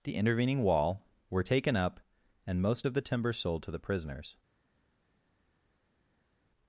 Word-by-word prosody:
The - - -5
intervening 120 +5 +2
wall 85 +7 +2 0.2
were 95 0 +1
taken 130 +9 +2
up 90 -1 0 0.5
and 90 -1 -1
most 115 +7 +1
of 140 - +1
the 140 - +1
timber 120 -3 -1
sold 85 -9 -2
to - - -10
the - - -6
prisoners. 80 -9 -6
105 Hz, 135 wpm, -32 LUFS, 90-120 Hz, 0.5 s, intervening